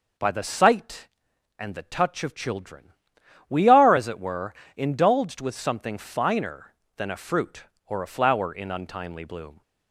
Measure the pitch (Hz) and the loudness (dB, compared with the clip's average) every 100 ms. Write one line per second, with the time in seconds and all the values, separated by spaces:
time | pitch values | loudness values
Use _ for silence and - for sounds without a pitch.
0 | _ _ 101 98 - - 190 226 - - | _ _ -4 -2 -8 4 4 4 -6 -20
1 | - _ _ _ _ _ 107 87 - - | -20 _ _ _ _ _ -10 -10 -12 -2
2 | 180 - 151 - 131 98 90 73 _ _ | -2 -2 -10 -8 -6 -6 -10 -20 _ _
3 | _ _ _ _ _ 143 214 262 269 156 | _ _ _ _ _ 4 8 8 8 4
4 | 117 110 92 90 98 - - - 139 135 | 0 -6 -6 -6 -8 -12 -20 -6 -4 2
5 | 180 254 208 - 131 - - 117 117 104 | 2 2 -2 -6 -10 -6 -6 -4 -8 -10
6 | - - 139 226 104 71 - _ _ - | -8 -2 -2 -2 -6 -12 -20 _ _ -10
7 | 101 92 - 175 107 - - _ _ 104 | -8 -8 -4 -4 -4 -12 -20 _ _ -8
8 | 90 - 127 120 90 87 98 92 92 95 | -8 0 2 2 -4 -6 -8 -8 -8 -10
9 | 87 82 80 87 78 73 _ _ _ | -10 -12 -12 -14 -14 -20 _ _ _